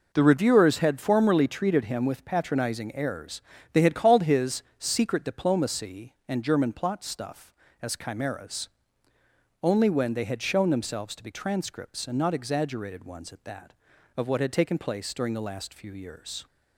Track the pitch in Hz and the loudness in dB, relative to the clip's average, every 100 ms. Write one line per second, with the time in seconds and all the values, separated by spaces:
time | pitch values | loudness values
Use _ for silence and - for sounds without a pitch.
0 | _ - 147 143 220 240 165 - 156 139 | _ 6 6 6 6 8 6 4 0 0
1 | - 214 220 170 139 - 196 160 107 123 | 2 4 6 4 2 0 2 2 0 -2
2 | 127 127 - 180 - 135 123 113 110 - | -2 -4 -4 -4 -2 -2 -2 -4 -8 -6
3 | 143 87 73 - _ - _ 160 165 160 | -6 -8 -12 -16 _ -20 _ 4 4 4
4 | 220 240 160 139 127 - _ _ - - | 6 6 6 2 2 -6 _ _ -4 0
5 | 226 185 - - 185 185 131 - 101 92 | 0 0 -4 -2 0 2 0 -4 -10 -14
6 | 120 _ - 127 120 151 127 - 175 202 | -18 _ -6 -4 2 2 2 -2 -6 -6
7 | - - 95 - - _ _ _ 117 - | -10 -10 -12 -14 -20 _ _ _ -10 -8
8 | - 110 135 101 98 - - _ _ _ | -8 -6 -6 -6 -10 -12 -12 _ _ _
9 | _ _ _ _ _ _ 160 208 220 147 | _ _ _ _ _ _ 0 4 4 2
10 | 120 117 107 120 - 190 190 131 - 113 | 0 -2 -4 -6 0 2 2 0 -2 -8
11 | 104 - 117 - 196 196 - - 95 - | -10 -14 -14 -10 -6 -6 -6 -12 -14 -12
12 | - 123 165 160 120 143 151 123 101 92 | -6 -2 -2 -2 -4 -4 -4 -6 -10 -14
13 | 92 87 80 95 - 101 - _ _ _ | -14 -16 -16 -16 -16 -16 -18 _ _ _
14 | _ - 123 127 135 - 165 165 - 104 | _ -6 -2 -2 0 0 0 -2 -4 -8
15 | - - 120 110 107 98 - - 107 98 | -8 -6 -4 -4 -6 -10 -14 -16 -16 -14
16 | 92 80 - - - _ _ | -14 -16 -14 -14 -16 _ _